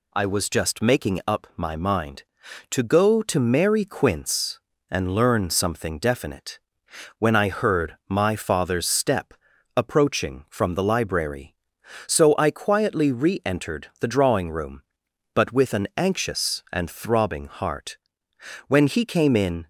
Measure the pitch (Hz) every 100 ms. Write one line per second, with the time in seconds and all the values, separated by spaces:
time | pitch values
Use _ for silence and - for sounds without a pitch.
0 | _ 104 101 101 - 113 92 - 113 139
1 | 107 90 - 104 - - 85 78 95 98
2 | 73 71 _ _ - - _ - 113 160
3 | 202 220 214 156 117 131 196 220 190 -
4 | 131 78 69 - - - _ _ _ 92
5 | 92 98 123 117 90 - 92 78 85 78
6 | 117 123 78 67 - - _ _ _ -
7 | - _ 113 110 101 - 117 90 80 -
8 | _ 98 104 107 - 92 87 90 - -
9 | - 127 - _ _ _ _ - 117 147
10 | 143 - 76 67 - - 98 85 98 117
11 | 104 90 76 69 - _ _ _ - -
12 | - - 151 - 151 - - 208 214 160
13 | 147 120 160 196 - 90 - 76 - _
14 | 120 123 135 104 85 80 71 67 _ _
15 | _ _ _ - 110 123 131 107 98 -
16 | 185 185 - - - - _ 87 85 -
17 | 104 113 107 78 71 - 92 71 - -
18 | _ _ _ _ - - _ 143 143 226
19 | 233 180 151 113 95 85